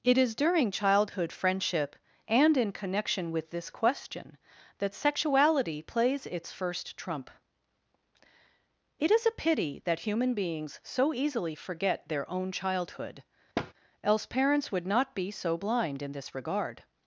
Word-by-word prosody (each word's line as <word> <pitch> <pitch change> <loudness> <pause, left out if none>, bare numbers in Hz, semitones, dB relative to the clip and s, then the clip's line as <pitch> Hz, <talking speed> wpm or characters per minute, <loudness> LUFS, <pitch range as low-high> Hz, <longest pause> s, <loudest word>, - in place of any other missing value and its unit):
It 250 0 +6
is 255 -3 +4
during 295 - +3
childhood 195 -2 +2
friendship 185 -6 0 0.3
and 285 +7 +6
in 230 -5 +2
connection 195 -3 -2
with 160 -1 -3
this 170 0 -6
question 235 +5 -2 0.4
that 200 0 -2
sexuality 285 - +3
plays 245 - 0
its 170 -1 -6
first 180 -1 -5
trump. 155 -7 -6 1.7
It 315 +6 +3
is 455 +1 +5
a 455 0 +1
pity 310 - +1
that 170 -2 0
human 235 +5 0
beings 165 -7 -4
so 270 +5 +1
easily 245 - -1
forget 180 +4 -2
their 145 -3 -3
own 185 +1 -3
childhood, 185 -1 -4 0.8
else 210 0 +3
parents 280 +3 +2
would 180 -2 -2
not 255 +6 +2
be 190 0 -3
so 170 -5 -2
blind 200 - -1
in 140 0 -6
this 140 -1 -9
regard. 130 -2 -4
200 Hz, 140 wpm, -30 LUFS, 170-255 Hz, 1.7 s, It